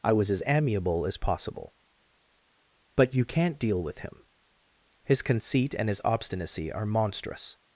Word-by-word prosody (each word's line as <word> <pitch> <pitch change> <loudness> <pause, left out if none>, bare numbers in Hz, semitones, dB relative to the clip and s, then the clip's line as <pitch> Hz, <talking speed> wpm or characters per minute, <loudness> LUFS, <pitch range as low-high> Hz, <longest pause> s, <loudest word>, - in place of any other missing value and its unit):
I 115 - +4
was 105 -2 +3
as 95 - 0
amiable 105 - +2
as - - -2
possible. - - -5 1.2
But 130 -1 +5
you 125 -2 +3
can't 165 +2 0
deal 105 -6 +1
with 75 -3 -8
him. - - -14 0.8
His 135 -1 +4
conceit 130 +2 +2
and 110 0 -1
his 100 0 -1
obstinacy 90 -8 -2
are 110 - -5
monstrous." 105 -1 -2
110 Hz, 145 wpm, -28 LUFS, 100-130 Hz, 1.2 s, But